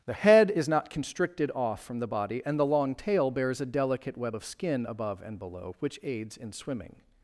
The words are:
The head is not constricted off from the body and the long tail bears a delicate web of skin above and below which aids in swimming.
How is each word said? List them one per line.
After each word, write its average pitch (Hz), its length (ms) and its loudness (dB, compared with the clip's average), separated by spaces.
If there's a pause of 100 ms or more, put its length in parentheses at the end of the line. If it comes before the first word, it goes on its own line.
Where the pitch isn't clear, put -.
The 123 80 -6
head 208 400 8
is 151 180 2
not 156 200 2
constricted 160 640 -2
off 117 300 -2
from 120 160 -8
the 117 80 -2
body 107 380 -2
and 147 140 -2
the 147 60 6
long 139 300 2
tail 165 360 2
bears 131 280 0
a 143 60 -2
delicate 131 520 -2
web 117 200 -4
of 110 100 -8
skin 143 400 -2
above 107 380 -6
and 107 160 -10
below 90 400 -10
which 143 240 -4
aids 110 340 -6
in 110 160 -12
swimming. 120 440 -10 (260)